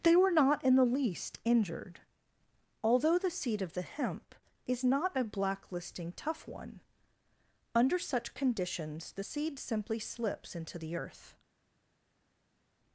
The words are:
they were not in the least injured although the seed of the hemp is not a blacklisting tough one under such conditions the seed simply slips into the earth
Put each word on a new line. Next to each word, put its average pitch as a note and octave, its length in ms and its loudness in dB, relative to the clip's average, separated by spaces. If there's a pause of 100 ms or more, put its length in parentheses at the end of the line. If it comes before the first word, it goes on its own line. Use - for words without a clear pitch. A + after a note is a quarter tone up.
they E4+ 120 6
were F#4 160 6
not C#4+ 340 4
in C4 100 6
the C4 100 6
least B3 600 -2
injured G#3+ 560 0 (840)
although B3+ 360 4
the F4+ 100 0
seed G#3+ 320 -2
of F3 120 -4
the F#3 100 -4
hemp - 500 -6 (320)
is B3 180 -2
not C#4 320 2
a C4 80 2
blacklisting F#3+ 880 -4
tough - 340 -6
one - 340 -12 (960)
under C4+ 240 4
such - 340 -4
conditions F3 760 -2
the G3 120 -8
seed D4 400 -4
simply A3 400 -4
slips - 560 -6
into E3 240 -8
the D#3+ 180 -6
earth - 420 -10 (1600)